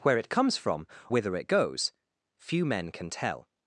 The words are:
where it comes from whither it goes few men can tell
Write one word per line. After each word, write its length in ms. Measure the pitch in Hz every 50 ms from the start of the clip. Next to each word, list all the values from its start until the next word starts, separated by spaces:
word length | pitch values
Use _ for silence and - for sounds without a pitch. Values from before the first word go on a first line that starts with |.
where 160 | - 147 127
it 120 | 113 110 -
comes 280 | - 233 269 262 -
from 300 | - - 107 85 76 80 _ - - - -
whither 260 | 120 120 104 101 90
it 100 | 87 -
goes 460 | - - 202 127 76 65 - - - _ _ _ _ _ _ _ _ _
few 280 | _ - - 160 170 175
men 260 | 147 117 95 85 85
can 200 | - - 90 82
tell 360 | - - - 110 78 60 60 _ _ _ _